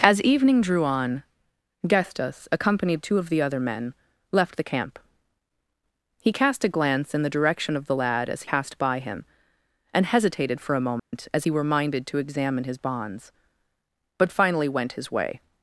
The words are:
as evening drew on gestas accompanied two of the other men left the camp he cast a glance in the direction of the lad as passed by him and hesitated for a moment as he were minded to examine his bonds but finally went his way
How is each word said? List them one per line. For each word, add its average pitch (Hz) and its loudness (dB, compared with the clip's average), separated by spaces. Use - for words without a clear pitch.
as 202 6
evening 269 4
drew 180 2
on 131 0
gestas 175 0
accompanied 180 2
two 202 -2
of 170 -2
the 160 2
other 139 0
men 120 -4
left 185 2
the - -4
camp 123 -4
he 220 0
cast 269 0
a 180 -2
glance 147 0
in 151 0
the 147 -2
direction 151 0
of 139 -6
the 139 -2
lad 123 0
as - -8
passed 139 -4
by 131 0
him 113 -10
and 185 2
hesitated 160 0
for 143 -2
a 127 0
moment - -6
as 156 -2
he 165 2
were 151 0
minded 147 0
to 143 -4
examine 139 -2
his 127 -6
bonds 113 -8
but 185 4
finally 175 2
went 127 -2
his - -10
way 98 -2